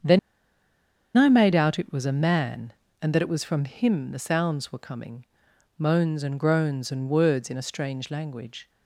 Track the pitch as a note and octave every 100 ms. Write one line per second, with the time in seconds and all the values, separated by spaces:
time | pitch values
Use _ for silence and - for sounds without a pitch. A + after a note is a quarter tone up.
0 | D3 F#3 _ _ _ _ _ _ _ _
1 | _ A#3+ C#4 B3 G3+ E3+ D3+ E3+ - C#3+
2 | C3 C#3 D#3+ F3 B2 A#2+ A#2 _ _ _
3 | D#3 D#3+ - D#3+ - D#3 C#3 - A#3+ F3+
4 | B2+ C3 - E3 E3+ D3 - B2 - A#2+
5 | A#2 A#2 - _ _ _ _ - D3+ E3+
6 | E3 D#3 C#3+ C#3 D#3 D#3+ D#3 C3+ B2 C3
7 | C3 D3+ E3 C3 A#2+ B2+ C3 - C#3 C3
8 | C3 D3 D#3 B2 A2+ - - _